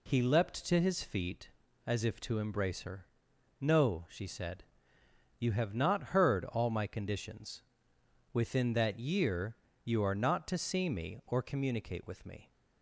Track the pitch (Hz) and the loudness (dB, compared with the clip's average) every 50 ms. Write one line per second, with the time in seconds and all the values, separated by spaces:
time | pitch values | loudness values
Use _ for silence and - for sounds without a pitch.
0 | _ - 143 127 120 123 139 165 180 - - - - - 175 170 175 190 180 - | _ 0 2 2 4 4 4 4 2 2 -4 -12 0 2 2 4 4 2 0 -2
1 | - - - 101 87 90 87 - - - - _ _ _ _ _ _ - 120 113 | -8 -4 -4 -2 -2 -2 -6 -8 -14 -20 -20 _ _ _ _ _ _ -2 0 2
2 | 107 117 - - - - 117 107 107 107 95 101 98 95 87 - - 90 92 95 | 2 0 -2 -2 -4 -2 -2 0 0 -2 0 0 0 0 -2 -4 -8 -10 -10 -10
3 | - _ _ _ _ _ _ _ _ _ _ _ 135 147 160 160 143 117 90 82 | -14 _ _ _ _ _ _ _ _ _ _ _ 2 4 6 6 6 4 2 -2
4 | 85 - - - 98 92 - - 90 85 87 - - _ _ _ _ _ _ _ | -6 -12 -10 -8 -8 -8 -6 -6 -6 -6 -6 -8 -16 _ _ _ _ _ _ _
5 | _ _ _ _ _ _ _ _ 117 120 101 120 117 101 98 117 135 170 202 202 | _ _ _ _ _ _ _ _ 0 2 2 2 0 0 0 0 2 2 2 0
6 | 113 - - 190 185 139 104 90 - - - 113 120 117 113 110 104 - - - | -4 0 4 4 6 6 4 2 0 -2 0 0 0 2 0 0 -2 -2 -4 -4
7 | 101 95 104 95 - - - 104 113 - - - _ _ _ _ _ _ _ _ | -2 -2 -4 -4 -4 -10 -12 -12 -12 -14 -14 -16 _ _ _ _ _ _ _ _
8 | _ _ _ _ _ _ - 120 117 - - 131 123 120 113 117 113 110 95 110 | _ _ _ _ _ _ 0 0 0 2 2 2 2 4 2 2 2 2 0 -2
9 | 120 139 180 208 170 110 92 85 92 110 - _ _ _ _ _ _ 117 113 110 | -4 -2 0 2 2 2 2 0 -2 -4 -6 _ _ _ _ _ _ 0 2 2
10 | 104 98 98 101 113 139 175 170 156 - 185 175 - - - 185 185 175 120 87 | 2 2 2 2 2 0 0 0 -2 -4 -4 -4 -4 -2 -2 0 0 0 -2 -2
11 | 80 87 101 123 _ - 120 127 - - - 139 135 135 120 110 - - 90 85 | -4 -6 -10 -12 _ -2 -2 -2 -2 -2 -4 -2 0 0 -2 -2 -4 -4 -8 -6
12 | - - 92 - - 90 90 - - _ _ _ _ _ _ _ | -6 -8 -12 -10 -10 -14 -14 -14 -18 _ _ _ _ _ _ _